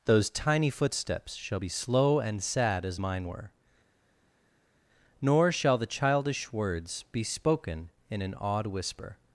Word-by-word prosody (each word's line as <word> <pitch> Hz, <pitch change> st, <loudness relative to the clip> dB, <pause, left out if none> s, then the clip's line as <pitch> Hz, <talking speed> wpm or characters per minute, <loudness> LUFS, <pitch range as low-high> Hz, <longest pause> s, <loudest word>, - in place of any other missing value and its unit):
Those 110 Hz, -2 st, +6 dB
tiny 150 Hz, +6 st, +2 dB
footsteps 140 Hz, +2 st, -2 dB
shall 100 Hz, -, -5 dB
be 95 Hz, -1 st, -5 dB
slow 135 Hz, -, +3 dB
and 110 Hz, -6 st, -4 dB
sad 100 Hz, -5 st, +1 dB
as 95 Hz, 0 st, -5 dB
mine 95 Hz, -2 st, -4 dB
were, 90 Hz, +3 st, -11 dB, 1.7 s
nor 155 Hz, +6 st, +6 dB
shall 140 Hz, -6 st, +4 dB
the 115 Hz, -1 st, -4 dB
childish 140 Hz, -1 st, 0 dB
words 90 Hz, -6 st, -4 dB
be 115 Hz, -, -3 dB
spoken 105 Hz, -, -1 dB, 0.2 s
in 105 Hz, -2 st, -5 dB
an 95 Hz, 0 st, -5 dB
awed 105 Hz, +1 st, -2 dB
whisper. 95 Hz, -3 st, -6 dB
110 Hz, 140 wpm, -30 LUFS, 95-140 Hz, 1.7 s, Those